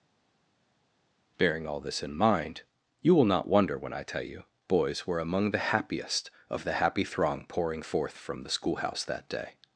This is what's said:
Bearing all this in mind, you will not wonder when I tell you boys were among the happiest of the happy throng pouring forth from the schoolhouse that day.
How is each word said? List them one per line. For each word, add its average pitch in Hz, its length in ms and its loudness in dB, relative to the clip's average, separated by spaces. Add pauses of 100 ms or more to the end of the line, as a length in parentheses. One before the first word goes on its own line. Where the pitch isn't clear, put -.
(1400)
Bearing 80 300 2
all 73 140 -4
this 69 220 -6
in 71 120 -8
mind, 85 460 2 (400)
you 170 120 6
will 147 120 8
not 95 240 2
wonder 90 280 4
when 65 160 -8
I 69 100 -6
tell 67 200 -6
you 71 200 -10 (240)
boys 85 400 2
were 85 120 -2
among 95 320 0
the - 220 -2
happiest - 580 -2 (180)
of - 160 -4
the 80 80 0
happy 87 320 2
throng 73 440 0
pouring 80 340 -2
forth 76 340 -2
from 65 300 -8
the 67 60 -12
schoolhouse - 560 -2
that - 220 -6
day. - 280 -6 (200)